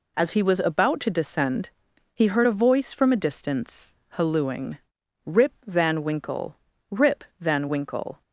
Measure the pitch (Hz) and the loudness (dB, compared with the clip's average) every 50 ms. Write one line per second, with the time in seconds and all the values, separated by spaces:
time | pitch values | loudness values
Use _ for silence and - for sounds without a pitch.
0 | _ _ _ - 170 170 - 214 202 190 185 185 - 175 156 - 190 247 320 285 | _ _ _ -2 -2 0 0 0 2 2 2 2 0 0 2 2 2 2 0 0
1 | - 226 170 170 156 - - 165 143 131 131 - 185 - _ _ _ _ _ _ | -4 -2 -2 -2 -4 -2 -2 -2 0 0 0 -4 -6 -8 _ _ _ _ _ _
2 | _ _ _ - 220 202 190 233 240 247 214 196 233 254 262 277 254 - - - | _ _ _ 2 2 2 4 2 2 2 2 4 4 4 4 2 0 -4 -2 2
3 | 269 262 262 202 - 151 - - - 147 139 127 - - - - - - _ _ | 2 2 2 2 0 -2 -4 -4 -6 -4 -4 -4 -4 -6 -12 -16 -16 -20 _ _
4 | _ _ - - 170 160 156 160 143 131 123 - 135 - 151 - _ _ _ _ | _ _ -4 -2 0 0 2 0 0 -2 -4 -6 -8 -10 -10 -12 _ _ _ _
5 | _ _ _ _ _ 151 160 214 254 294 _ _ _ 214 175 175 165 160 160 156 | _ _ _ _ _ 0 2 2 2 2 _ _ _ -2 0 2 2 2 0 0
6 | 147 151 151 151 - - 131 - - - - _ _ _ _ _ _ _ 202 196 | -2 -2 -4 -4 -4 -6 -6 -6 -8 -10 -12 _ _ _ _ _ _ _ 0 2
7 | 285 277 - _ - _ _ _ 175 165 151 143 143 143 147 143 143 - - 107 | 2 2 2 _ -10 _ _ _ -2 -2 0 0 -2 -2 -4 -4 -4 -6 -8 -8
8 | - - - _ _ _ | -8 -8 -14 _ _ _